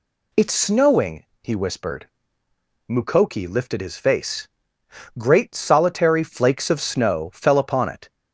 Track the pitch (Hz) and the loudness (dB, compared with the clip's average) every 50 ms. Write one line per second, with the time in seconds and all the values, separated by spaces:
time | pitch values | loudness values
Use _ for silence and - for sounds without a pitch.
0 | _ _ _ _ _ _ _ - 214 220 - - - - 202 240 277 294 262 160 | _ _ _ _ _ _ _ 0 0 2 -2 -4 -2 0 2 4 4 4 4 4
1 | 107 87 80 73 _ _ _ _ _ - 113 98 98 90 - - - 85 71 69 | 0 -2 -6 -12 _ _ _ _ _ -6 -4 -2 -2 -4 -6 -6 -8 -8 -8 -8
2 | - _ _ _ _ _ _ _ _ _ _ _ _ _ _ _ _ - 117 127 | -12 _ _ _ _ _ _ _ _ _ _ _ _ _ _ _ _ -4 -4 -4
3 | 110 - - 165 214 208 - 110 92 87 92 120 123 _ - 98 95 87 - - | -2 0 0 0 0 0 -2 -8 -8 -4 -4 -6 -4 _ -8 -8 -8 -10 -12 -4
4 | - 131 127 87 - - - - - _ _ _ _ _ _ _ _ _ - - | 0 0 0 0 -4 -10 -12 -12 -14 _ _ _ _ _ _ _ _ _ -20 -20
5 | - - _ 120 110 123 156 202 247 _ - - - - 156 151 170 180 175 - | -20 -16 _ -6 2 4 4 4 4 _ -12 -14 0 2 4 4 4 0 0 0
6 | 175 160 160 160 160 - - - 123 127 139 - - - 170 143 - - - 131 | 2 2 2 0 -2 -6 -2 0 2 2 2 0 -2 -4 -2 -2 -2 -6 -2 0
7 | 117 104 90 80 80 87 - - - 147 143 143 135 - - 131 117 82 - - | 0 0 0 -2 -6 -10 -12 0 2 2 4 4 2 0 -2 -2 -2 -2 -6 -12
8 | - _ _ _ _ _ | -20 _ _ _ _ _